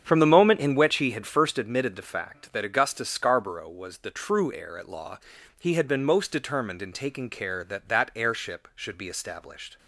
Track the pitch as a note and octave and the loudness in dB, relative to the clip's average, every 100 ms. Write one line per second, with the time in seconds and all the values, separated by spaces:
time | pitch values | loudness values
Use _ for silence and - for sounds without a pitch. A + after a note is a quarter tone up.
0 | - E3 D#3 E3 G#3+ A3 C#3+ C3+ D3+ - | 4 6 10 10 8 6 2 4 4 2
1 | C3+ A2+ - D3 D#3 - G#2+ B2 B2+ F#2+ | -2 -2 -2 0 2 -2 -2 -2 -2 -6
2 | - F2 E2+ - - A2+ G2+ C3+ C#3 - | -8 -8 -8 -14 -10 -8 -2 2 0 0
3 | A#2+ - A#2+ B2+ G2+ E2+ D#2+ F2 F#2 - | -8 -2 2 2 0 -10 -12 -12 -14 -12
4 | G2+ - - G#3 D#3+ - E2 E2+ - D#2+ | -12 -10 -2 0 0 -4 -12 -14 -12 -12
5 | D#2 - - - - _ F3 E3+ C#3 C3+ | -12 -14 -20 -20 -20 _ 0 0 2 0
6 | C#3 F3+ - D3+ - C#3 A2 F2+ F#2+ F2+ | 2 2 2 -6 -4 -4 -4 -8 -10 -8
7 | C#3 C#3 B2 - G2 F#2 F2 G2 - A2+ | -8 -8 -10 -8 -6 -6 -8 -10 0 0
8 | B2+ A#2 A#2 A2+ - F2 - - - F2 | 0 0 -2 -2 -8 -12 -16 -12 -12 -10
9 | F#2 - - E2 - - - - | -10 -8 -10 -12 -14 -18 -18 -20